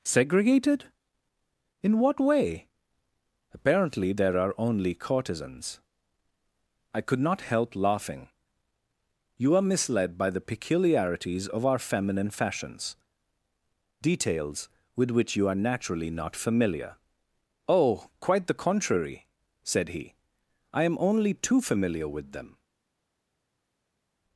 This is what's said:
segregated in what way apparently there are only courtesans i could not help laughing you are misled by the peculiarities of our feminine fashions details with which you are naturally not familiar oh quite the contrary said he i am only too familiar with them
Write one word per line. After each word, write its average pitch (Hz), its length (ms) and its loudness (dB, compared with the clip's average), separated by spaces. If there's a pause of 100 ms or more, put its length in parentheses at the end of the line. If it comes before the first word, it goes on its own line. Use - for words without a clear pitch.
segregated 214 800 2 (960)
in 214 160 4
what 277 200 2
way 262 500 2 (840)
apparently 139 600 0
there 95 260 2
are 95 200 0
only 101 380 0
courtesans 78 840 -6 (1120)
i 110 80 -2
could 127 180 -2
not 165 300 -2
help 117 260 0
laughing 98 540 -2 (1040)
you 139 200 2
are 190 60 6
misled 113 560 0
by 95 120 0
the 92 120 -2
peculiarities 101 1080 -2
of 117 160 -4
our 131 140 2
feminine 98 520 -2
fashions - 640 -6 (1040)
details 80 680 -2 (260)
with 123 160 0
which 117 240 2
you 98 140 2
are 98 120 0
naturally 95 480 -2
not 82 240 -6
familiar 110 640 -2 (720)
oh 151 420 2 (100)
quite 185 240 0
the - 140 -2
contrary 95 680 -2 (360)
said 85 260 -2
he 85 240 -10 (640)
i 151 80 2
am 170 160 0
only 208 340 2
too - 260 0
familiar 90 480 0
with 71 260 -8
them 69 240 -14 (1800)